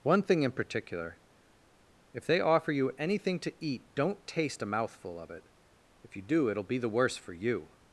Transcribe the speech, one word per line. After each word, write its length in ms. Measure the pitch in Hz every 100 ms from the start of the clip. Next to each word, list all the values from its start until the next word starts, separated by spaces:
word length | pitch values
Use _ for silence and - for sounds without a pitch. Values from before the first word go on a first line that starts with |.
One 200 | 131 190
thing 200 | 190 175
in 80 | 135
particular 640 | - 110 117 - 87 85 92 _ _ _ _ _ _ - _ _
if 120 | 120
they 160 | - 170
offer 300 | 170 160 -
you 200 | 143 131 -
anything 420 | 156 208 190 180
to 120 | - -
eat, 300 | 156 120 -
don't 320 | - 156 -
taste 380 | - - 151 -
a 20 |
mouthful 540 | 107 107 113 - 95 85
of 100 | 82
it. 160 | 85 - _ _ _ _ -
If 120 | -
you 60 | 101
do 280 | 98 160 123
it'll 140 | 101
be 160 | 98 127
the 100 | 117
worse 280 | 110 123 -
for 160 | -
you!" 360 | 85 110 104 78 - -